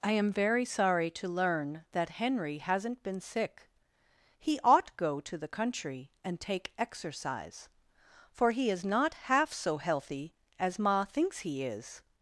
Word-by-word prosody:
"I 205 +2 +3
am 205 -1 +3
very 215 +5 +3
sorry 185 -8 +3
to 185 - -6
learn 165 -4 -1
that 170 -2 0
Henry 180 - -1
hasn't 195 +10 -2
been 190 -1 -5
sick. 225 +4 -4 0.7
He 305 -3 0
ought 295 +9 +8
go 150 -5 -1
to 175 - -8
the 155 -2 -8
country 150 - -4
and 180 -3 -5
take 190 -2 -4
exercise, 230 - -6 0.6
for 240 -2 +4
he 245 -2 +1
is 185 -2 -2
not 250 +11 +3
half 280 +4 +3
so 150 - -1
healthy 145 +2 -3 0.3
as 185 0 0
Ma 200 -2 +4
thinks 310 - -1
he 140 -7 -4
is. 110 -3 -8
190 Hz, 155 wpm, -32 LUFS, 160-235 Hz, 0.7 s, ought